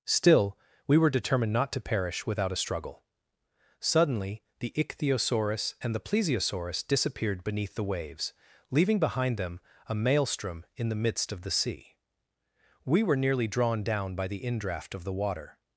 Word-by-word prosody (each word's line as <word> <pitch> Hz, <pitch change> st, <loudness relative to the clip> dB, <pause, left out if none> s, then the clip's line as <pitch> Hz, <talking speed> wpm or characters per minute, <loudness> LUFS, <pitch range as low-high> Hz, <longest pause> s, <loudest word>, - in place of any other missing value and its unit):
Still 100 Hz, -, +6 dB, 0.3 s
we 145 Hz, -, +7 dB
were 160 Hz, -1 st, +6 dB
determined 125 Hz, -3 st, +1 dB
not 135 Hz, +4 st, +1 dB
to 135 Hz, -, -2 dB
perish 95 Hz, -6 st, -2 dB
without 100 Hz, -4 st, -1 dB
a 90 Hz, -, -2 dB
struggle. -, -, -3 dB, 0.8 s
Suddenly 110 Hz, -11 st, +2 dB, 0.2 s
the 120 Hz, -2 st, -5 dB
Ichthyosaurus 115 Hz, -8 st, 0 dB
and 120 Hz, -2 st, -2 dB
the 110 Hz, -, -2 dB
Plesiosaurus 110 Hz, -, 0 dB
disappeared 110 Hz, -9 st, 0 dB
beneath 105 Hz, -1 st, -4 dB
the 110 Hz, -, -2 dB
waves, 85 Hz, -7 st, -4 dB, 0.4 s
leaving 190 Hz, +9 st, +4 dB
behind 130 Hz, -7 st, +1 dB
them 90 Hz, -2 st, -5 dB, 0.3 s
a 110 Hz, -, -4 dB
maelstrom 110 Hz, -, 0 dB
in 115 Hz, -, -3 dB
the 110 Hz, -, -2 dB
midst 110 Hz, 0 st, 0 dB
of 95 Hz, -4 st, -7 dB
the 95 Hz, -, -7 dB
sea. -, -, 0 dB, 0.9 s
We 175 Hz, +11 st, +4 dB
were 155 Hz, -8 st, +3 dB
nearly 135 Hz, -3 st, +1 dB
drawn 115 Hz, -1 st, 0 dB
down 100 Hz, -4 st, -2 dB
by 95 Hz, 0 st, -2 dB
the 100 Hz, +2 st, -7 dB
indraft 100 Hz, -10 st, -4 dB
of 95 Hz, -3 st, -9 dB
the 95 Hz, -, -4 dB
water! 100 Hz, 0 st, -4 dB
110 Hz, 160 wpm, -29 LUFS, 100-135 Hz, 0.9 s, we